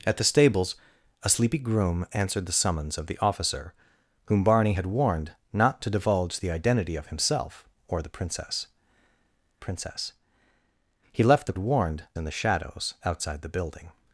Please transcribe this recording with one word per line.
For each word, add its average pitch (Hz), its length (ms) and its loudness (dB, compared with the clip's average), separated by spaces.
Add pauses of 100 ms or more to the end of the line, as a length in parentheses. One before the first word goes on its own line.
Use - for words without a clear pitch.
At 110 120 0
the 113 60 -2
stables 107 520 4 (480)
a 104 60 0
sleepy 120 300 2
groom 101 540 0
answered 95 340 -2
the 90 40 -6
summons 78 460 0
of 78 80 -8
the - 140 -8
officer, - 540 -2 (520)
whom 101 180 2
Barney 110 300 6
had 92 140 -2
warned 95 460 0 (200)
not 110 300 2
to - 80 -4
divulge 98 500 0
the 92 100 -4
identity 85 460 0
of 71 120 -8
himself - 600 -4 (200)
or 87 120 -2
the - 160 -10
princess - 520 -6 (960)
princess. - 500 -8 (960)
He - 120 0
left 135 240 6
the 95 120 -4
warned 95 460 0 (120)
in 82 80 -4
the 78 80 -4
shadows - 640 -4 (120)
outside 80 360 -4
the 78 140 -10
building. 82 340 -6 (240)